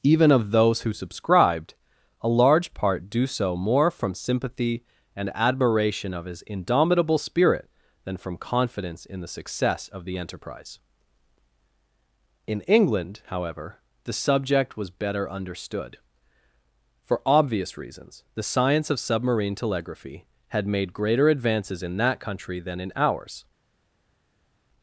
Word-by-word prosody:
Even 155 Hz, +1 st, +7 dB
of 115 Hz, -7 st, +4 dB
those 115 Hz, 0 st, +5 dB
who 110 Hz, -, -2 dB
subscribed, 80 Hz, -4 st, +2 dB, 0.5 s
a -, -, -2 dB
large 135 Hz, +9 st, +5 dB
part 95 Hz, -2 st, -1 dB
do 120 Hz, +4 st, 0 dB
so 95 Hz, -8 st, -2 dB
more 125 Hz, -, +3 dB
from 95 Hz, -, -4 dB
sympathy 120 Hz, +1 st, -3 dB, 0.3 s
and 100 Hz, 0 st, -4 dB
admiration 110 Hz, -5 st, +1 dB
of 85 Hz, -1 st, -7 dB
his 90 Hz, -1 st, -10 dB
indomitable 155 Hz, -, +2 dB
spirit 175 Hz, +4 st, +2 dB, 0.4 s
than 95 Hz, 0 st, -6 dB
from 90 Hz, -1 st, -9 dB
confidence 100 Hz, -9 st, -3 dB
in 95 Hz, -2 st, -10 dB
the 85 Hz, -, -10 dB
success -, -, -3 dB
of 95 Hz, -3 st, -13 dB
the 90 Hz, 0 st, -6 dB
enterprise. 90 Hz, -2 st, -11 dB, 1.7 s
In 105 Hz, -1 st, -3 dB
England, 130 Hz, -, +3 dB
however, 90 Hz, -3 st, -7 dB, 0.3 s
the -, -, -5 dB
subject 135 Hz, -2 st, +1 dB
was 105 Hz, -3 st, -6 dB
better 100 Hz, +2 st, -4 dB
understood. 95 Hz, -2 st, -8 dB, 1.1 s
For -, -, 0 dB
obvious 135 Hz, -, +3 dB
reasons, -, -, -15 dB
the 110 Hz, -, -5 dB
science 140 Hz, +7 st, +2 dB
of 145 Hz, -4 st, 0 dB
submarine 115 Hz, -3 st, 0 dB
telegraphy 100 Hz, -6 st, -6 dB, 0.2 s
had 105 Hz, -2 st, -2 dB
made 100 Hz, -3 st, -2 dB
greater 115 Hz, +8 st, +3 dB
advances 110 Hz, -, 0 dB
in 90 Hz, +1 st, -6 dB
that 125 Hz, +4 st, +2 dB
country 95 Hz, -3 st, -7 dB
than 90 Hz, 0 st, -8 dB
in 95 Hz, +1 st, -7 dB
ours. -, -, -1 dB
110 Hz, 130 wpm, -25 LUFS, 95-130 Hz, 1.7 s, Even